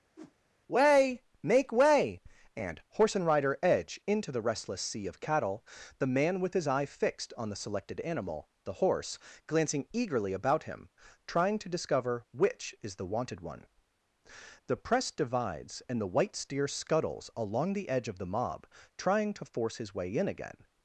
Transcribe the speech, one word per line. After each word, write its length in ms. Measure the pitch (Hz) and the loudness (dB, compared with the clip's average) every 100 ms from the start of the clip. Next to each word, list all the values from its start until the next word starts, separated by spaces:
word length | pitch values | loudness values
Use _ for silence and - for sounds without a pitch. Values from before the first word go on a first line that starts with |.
| _ - 311 _ _ _ - | _ -20 -20 _ _ _ 0
Way! 540 | 202 294 285 269 247 _ _ | 6 8 8 6 0 _ _
make 260 | 143 240 277 | 4 4 4
way! 520 | 233 294 285 135 87 - - - - | 4 6 6 4 -4 -16 -20 -14 -6
and 260 | 92 82 _ | -6 -6 _
horse 200 | - 214 | 2 2
and 100 | 196 | 4
rider 320 | 165 151 135 139 | 4 4 2 2
edge 380 | 180 117 - - - | 4 4 2 -8 -2
into 240 | 214 208 | -2 0
the 100 | 123 | -2
restless 400 | 110 107 - 98 | 0 -2 -6 -8
sea 240 | - 113 98 | -6 -6 -8
of 140 | - | -8
cattle, 440 | - 156 104 101 - - - _ | 0 0 0 -4 -10 -20 -20 _
the 80 | 135 | 0
man 320 | 127 156 190 | 4 2 2
with 140 | 180 | 0
his 120 | 190 147 | 0 2
eye 200 | 135 143 | 0 -2
fixed 460 | - 214 - - - | 0 -2 0 -12 -6
on 120 | 110 | -6
the 60 | 98 | -6
selected 440 | 117 101 - 95 | -4 -6 -4 -8
animal, 500 | 160 160 92 76 - _ | -4 -4 -4 -8 -12 _
the 180 | - 95 | -10 0
horse, 380 | 185 87 - - - - - | 2 2 -4 -12 -16 -20 -2
glancing 420 | 156 156 147 - | 0 0 -2 -4
eagerly 400 | 226 233 131 98 | -4 0 0 0
about 320 | 95 127 151 | -2 0 0
him, 260 | - 58 - _ - - - | -2 -12 -14 _ -20 -20 -4
trying 320 | 170 185 214 | 0 0 -2
to 100 | 180 | -4
discover 560 | 170 - 139 123 120 - | -8 0 0 0 -6 -8
which 420 | 123 190 - - - | 0 0 0 -14 -12
is 140 | 107 92 | -12 -8
the 100 | 92 | -4
wanted 360 | 107 123 95 | -4 -4 -8
one. 260 | 78 65 - _ _ _ _ _ - - - - - | -10 -12 -18 _ _ _ _ _ -20 -20 -20 -20 -4
The 100 | 127 | -4
press 360 | - 247 - | 2 0 0
divides 720 | - 127 123 113 76 64 - - | -4 0 0 0 -4 -10 -14 -4
and 140 | 120 | -2
the 80 | 101 | 0
white 240 | 107 208 | 2 0
steer 320 | - - 139 139 | -4 -6 -2 -2
scuttles 640 | - - 160 120 65 - - | -4 0 0 0 -6 -10 -8
along 380 | 107 113 175 | -2 -2 -2
the 140 | 196 185 | -4 -2
edge 200 | 131 113 | -2 -2
of 100 | 95 | -8
the 80 | 90 | -4
mob 400 | 104 107 - - - - - | -2 -2 -6 -14 -20 -20 -4
trying 360 | 180 208 208 | 0 2 0
to 120 | 202 143 | -6 -8
force 300 | - 113 - | -4 -4 -4
his 180 | 107 | -8
way 160 | 101 90 | -6 -4
in 180 | 120 190 | -2 -2
again. 380 | 85 55 - _ _ | -4 -10 -14 _ _